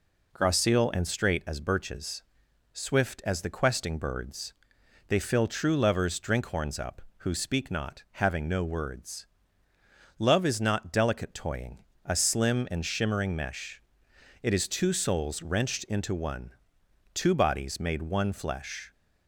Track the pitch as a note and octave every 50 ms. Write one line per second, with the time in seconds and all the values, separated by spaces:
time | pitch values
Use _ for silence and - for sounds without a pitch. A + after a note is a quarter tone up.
0 | _ _ _ _ _ _ _ - F#2+ F#2 F2 - - A#2 A#2 A#2+ A#2 - - F#2
1 | F2 - - - G#2+ G2+ F2 - - - D#2 D2 D2 F#2 F#2+ F#2 - - - C#2+
2 | D2 - - - _ _ _ _ _ _ _ _ _ _ _ - - - C#3+ C3+
3 | B2+ - - - - G#2 F#2+ F2 - F2 - - - C3 A#2+ - - F2 D#2+ D#2
4 | D#2+ C#2+ B1+ B1+ B1 C2 - - - - _ _ _ _ _ _ _ _ _ -
5 | _ _ - G2 - - - A#2+ A2+ G#2+ - - - D3+ D#3+ D3 A#2 G#2 F#2+ F2+
6 | F#2 F2 - - - - A2 A#2+ - - - E2 D2+ D2 D2 - B1 A#1+ - -
7 | - - _ _ - F#2+ E2+ - - - C3+ C3+ C3 - F#2 D#2+ C#2 C2+ - -
8 | - _ _ - G2+ G2 E2+ D#2+ D2+ D#2 F2+ F#2 F2 D#2+ E2 E2 D2+ C2 C2 B1+
9 | - - - - - _ _ _ _ _ _ _ _ _ _ _ _ _ _ _
10 | - - _ - A2 A#2+ D3+ F#3+ F#3 D#3 A#2+ G#2+ A2 A2 G#2+ - - F#2 - A2
11 | A2+ A#2 A2 - - - _ - - E2 C#2 B1 B1+ B1 B1 - _ _ _ _
12 | _ - - - - - - A#2 A2+ A#2 A#2+ B2 B2+ - F2 E2+ D#2+ - - -
13 | A2+ G#2+ G#2+ G2+ G2 F#2+ F2 D#2+ C#2+ C2 - - - - - - _ _ _ _
14 | _ _ _ - - - - _ - B2 G2 F#2 - - - - F3+ F#3 F#3 -
15 | - - F#2+ D#2+ D2 D2 D2+ - - D#2+ F2 G#2 C3 C3 - - - - G#2+ G2+
16 | - - G2 E2+ D#2+ D#2 C#2 B1+ B1 B1 - _ _ _ _ _ _ _ _ _
17 | _ _ _ - - E3+ F#3 C#3 G2 D2+ C#2 C#2 C2+ C2+ - - E2+ E2+ D#2+ D2
18 | D#2+ D#2+ F#2 G2 G2+ G2+ F#2+ - - D#2 C2 C2 - - - - - - _ _
19 | _ _ _ _ _